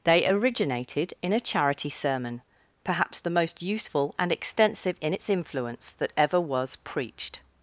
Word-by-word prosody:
They 170 +1 +6
originated 175 - +1
in 180 - -1
a 225 - +4
charity 145 - +1
sermon, 125 -4 -1 0.4
perhaps - - 0
the 175 - -4
most 170 -1 +1
useful 175 -7 -1
and 180 -1 +1
extensive 210 -4 +2
in 155 +2 -1
its 195 - -4
influence 135 -11 -3
that - - -4
ever 155 +4 +4
was 130 -6 -2
preached. - - -4
165 Hz, 150 wpm, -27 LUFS, 140-185 Hz, 0.4 s, They